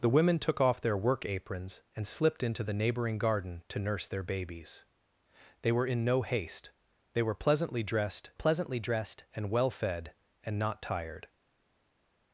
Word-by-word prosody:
The 120 - +5
women 165 +6 +6
took 155 -1 +1
off 125 -2 +5
their 110 -3 +2
work 120 +6 +1
aprons 95 -1 -4
and 105 -2 -1
slipped 160 -3 +3
into 115 -1 0
the 105 0 -2
neighboring 115 +1 +1
garden 95 -6 0
to - - -4
nurse 100 -3 -1
their 95 0 -4
babies. 85 -4 -4 0.7
They 115 - +3
were 125 +2 +3
in 120 -2 0
no 130 +1 +4
haste. 110 -8 -2 0.4
They 115 - +2
were 110 -2 +1
pleasantly 150 - +2
dressed 105 -2 -1
pleasantly 155 -6 +1
dressed 110 -3 -2
and 105 -2 -4
well 120 +4 +4
fed 85 -7 -4 0.3
and 105 -1 -3
not 110 0 -1
tired. - - -5
110 Hz, 165 wpm, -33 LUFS, 100-125 Hz, 0.7 s, women